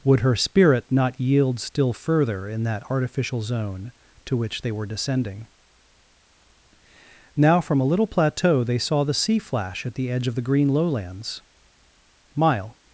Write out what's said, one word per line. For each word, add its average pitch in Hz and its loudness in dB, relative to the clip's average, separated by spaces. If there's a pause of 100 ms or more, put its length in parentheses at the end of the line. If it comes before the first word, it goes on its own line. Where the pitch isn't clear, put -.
Would 131 4
her 123 2
spirit 147 4
not 131 0
yield 131 2
still 131 -2
further 113 0
in 110 -4
that 110 -2
artificial 127 -2
zone 107 -6 (340)
to 131 -2
which 113 -4
they 117 -4
were 107 -6
descending? 110 -4 (1900)
Now 156 4
from 147 0
a 131 2
little 185 2
plateau 156 2
they 120 -2
saw 147 0
the 143 -2
sea 220 0
flash 95 -6
at 117 -8
the 127 -4
edge 123 -2
of 117 -4
the 127 -2
green 139 2
lowlands. 113 -4 (920)
Mile. 123 0 (180)